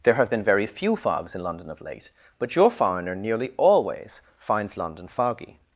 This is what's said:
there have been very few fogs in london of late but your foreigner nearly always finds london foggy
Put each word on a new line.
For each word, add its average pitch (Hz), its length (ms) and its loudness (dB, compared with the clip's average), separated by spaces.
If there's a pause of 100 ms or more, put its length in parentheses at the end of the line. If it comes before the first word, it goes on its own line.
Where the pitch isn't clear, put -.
there 117 120 6
have 131 160 2
been 110 140 0
very 101 220 4
few 208 300 -2
fogs - 400 -4
in 90 80 -6
london 85 260 -8
of 78 120 -12
late 73 300 -14 (260)
but - 180 -6
your 202 160 6
foreigner 90 440 -2
nearly 113 420 -4
always 147 640 2 (160)
finds 107 400 -2
london 87 300 -8
foggy 120 500 -4 (180)